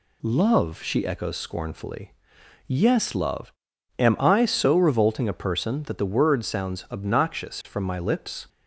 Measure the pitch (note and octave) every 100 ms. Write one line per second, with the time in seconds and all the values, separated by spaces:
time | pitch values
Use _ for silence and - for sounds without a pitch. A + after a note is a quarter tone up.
0 | _ _ A2+ B2+ G#3+ G#3+ E2+ D#2+ - -
1 | F#2+ F2 F2+ E2 - - D#2+ D#2+ - -
2 | G#2 _ _ _ - - - B2+ A3 B3
3 | - F#2+ D2+ C2 - _ _ _ _ -
4 | B2 G#2+ C#3 G#3 A#3+ - C3+ E3+ F3 A#2
5 | G#2+ A2 A2+ - F#2+ F2 A2+ C#3 D3 G#2
6 | G2 G#2+ D#3 C3+ G#2+ G#2 F#2+ F#2 - G2
7 | G2 A#2+ D#3+ - - - - G#2 F#2+ F2+
8 | F2+ F2+ - - - _